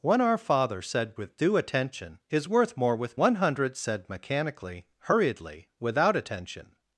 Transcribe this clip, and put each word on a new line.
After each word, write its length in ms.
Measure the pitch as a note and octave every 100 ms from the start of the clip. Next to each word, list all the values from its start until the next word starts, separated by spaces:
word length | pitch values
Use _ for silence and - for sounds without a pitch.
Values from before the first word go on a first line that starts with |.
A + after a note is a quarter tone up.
One 180 | D3 A#3+
Our 200 | A#3 A3+
Father 420 | - C#3 C3 F#2+
said 340 | - B2 A2
with 220 | G#2 G2+ -
due 200 | E3 G3+
attention 600 | - C3+ C3+ - E2+ D#2+ _
is 180 | D#3 D#3+
worth 260 | A3+ A#3
more 200 | - B2
with 220 | A2+ A#2+ -
One 200 | G3+ G#3+
hundred 380 | F#3 C3+ C3
said 320 | - - G#2+ F#2
mechanically, 800 | F#2+ - C#3 D#3 - F2+ F2+ _ _
hurriedly, 720 | - A3+ E3 G#2 E2 D#2 - _
without 360 | A#2 A#2 F#3
attention. 600 | F#3 - G#2+ F2+ - - _ _